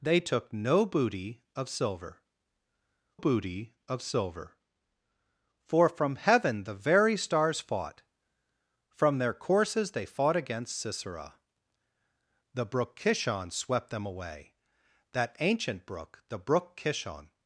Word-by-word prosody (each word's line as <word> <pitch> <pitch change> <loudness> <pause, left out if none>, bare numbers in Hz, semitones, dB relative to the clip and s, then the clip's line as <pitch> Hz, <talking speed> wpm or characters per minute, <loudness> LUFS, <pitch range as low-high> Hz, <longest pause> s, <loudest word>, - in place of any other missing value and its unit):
"They 165 +3 +5
took 145 -9 -2
no 130 - +3
booty 115 - -2
of 130 0 -5
silver 95 -9 -5 0.9
booty 105 +2 -2
of 130 -1 -4
silver, 95 -9 -4 1.1
For 165 +1 +6
from 150 -4 -1
heaven 170 - +4
the 105 +2 -9
very 200 - +5
stars 160 -6 +2
fought, - - -6 0.9
From 145 -3 +2
their 120 -2 +1
courses 210 +2 +2
they - - -5
fought 150 +5 +1
against 120 -8 -4
Sisera. - - -7 1.2
The 120 -2 -3
brook 120 +3 -3
Kishon 100 - 0
swept 125 +6 -2
them 110 -3 -6
away, 90 -7 -11 0.6
That 120 -1 -1
ancient 165 - 0
brook, - - -13
the - - -8
brook 175 - 0
Kishon. 80 - -5
130 Hz, 120 wpm, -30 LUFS, 105-175 Hz, 1.2 s, For